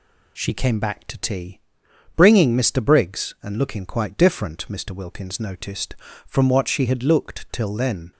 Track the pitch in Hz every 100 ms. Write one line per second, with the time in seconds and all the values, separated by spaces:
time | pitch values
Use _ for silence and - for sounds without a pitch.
0 | _ _ _ - - 117 127 110 104 101
1 | - - - 98 90 - _ _ _ _
2 | - - 190 220 135 120 120 135 110 147
3 | 92 - - - 107 104 135 104 90 117
4 | 107 - 180 - 90 80 - 98 - 92
5 | 90 - 95 - 104 92 - 98 - -
6 | - - - 135 131 131 131 - 120 123
7 | 131 160 - - - - 104 107 127 95
8 | 82